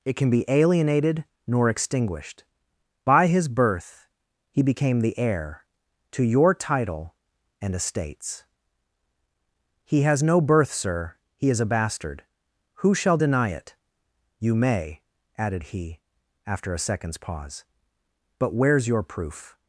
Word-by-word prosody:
It 130 -2 -2
can 135 0 +1
be 120 -1 +2
alienated 155 +1 +3 0.2
nor 120 0 +2
extinguished; 115 - -3 0.6
by 180 - +7
his 175 -2 +2
birth 115 -8 -1 0.4
he 140 - +2
became 130 -2 +1
the 115 0 -1
heir 85 -10 -4 0.5
to 130 - -1
your 140 +11 +5
title 105 - -4 0.5
and 95 -2 -5
estates." 90 -4 -6 1.4
"He 145 -2 +1
has 150 -1 +3
no 170 +3 +5
birth, 155 -2 +4
sir, 85 -3 -4 0.2
he 140 - 0
is 120 -3 +1
a 120 - +1
bastard: 105 -10 -3 0.5
who 195 +2 +3
shall 180 -4 +3
deny 135 -8 +2
it? 85 - -12 0.6
You 115 +1 0
may," 110 -11 -1 0.4
added 100 -5 -4
he, 85 0 -11 0.5
after - - -6
a - - -6
second's 80 -1 -4
pause; 75 -4 -11 0.7
"but - - -1
where's 135 +1 +3
your 115 -3 0
proof? 85 -4 -11
120 Hz, 130 wpm, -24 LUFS, 95-145 Hz, 1.4 s, by